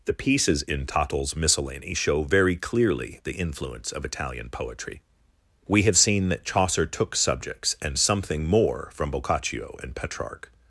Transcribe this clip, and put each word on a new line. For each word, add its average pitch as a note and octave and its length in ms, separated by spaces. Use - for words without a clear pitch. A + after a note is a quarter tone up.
The - 80
pieces G2+ 500
in C#2 240
Tottel's D2 480
Miscellany C#2+ 580
show D2+ 300
very F#2 320
clearly F#2 680
the - 100
influence C#2+ 580
of D2 120
Italian B1 460
poetry. - 520
We G2+ 160
have G2 140
seen G2+ 320
that - 140
Chaucer F2+ 440
took - 280
subjects - 680
and C#2+ 160
something F#2+ 460
more E2 480
from - 180
Boccaccio - 720
and B1+ 120
Petrarch. - 560